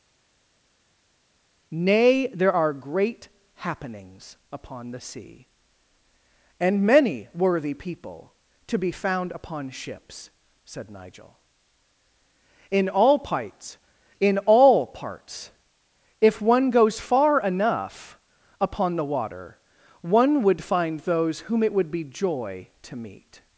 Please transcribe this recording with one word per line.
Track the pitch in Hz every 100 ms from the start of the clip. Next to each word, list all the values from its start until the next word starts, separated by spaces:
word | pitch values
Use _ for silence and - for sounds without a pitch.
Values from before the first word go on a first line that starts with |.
| _ _ _ _ _ _ _ _ _ _ _ _ _ _ _ _ _
"Nay, | 160 185 208 240 262 269
there | 165 190
are | 180 156
great | 139 131 170 214 233 - _ _ _
happenings | 180 151 135 107 95 95 - - _
upon | 139 - 127 120
the | 123
sea, | - 131 113 113 _ _ _ _ _ _ _ _ _ _ _ _
and | 180 202
many | 202 277 254 123 98
worthy | 170 185 170 147
people | 143 180 160 101 90 139 _ _ _ -
to | 220
be | 180
found | - 196 185 180
upon | 170 - 156 135
ships," | 123 - 107 - - - _ _ _
said | - - 107
Nigel. | 101 92 - - _ _ _ _ _ _ _ _ _ _ _ _ _ _
"In | 196 190
all | 190 240 285
parts, | - 151 110 _ - - _ _ _ _
in | 196 196
all | 196 226 269 196 123
parts | - 120 90 - - - _ _ _ _ _ _ _
if | 220 208
one | 208 247 262
goes | 240 220 -
far | - 247 302 294
enough | 196 185 220 135 98 - - - _ _ _ _
upon | 196 - 180 170
the |
water, | 143 143 110 90 90 - _ _ _ _
one | 170 214 269 294
would | 202 170
find | - 185 165 156
those | 180 165 165 151
whom | - 226
it | 220
would | 196 160
be | 170
joy | 143 - 190 143 107 92 98 _
to | - 127
meet. | 113 104 _ - _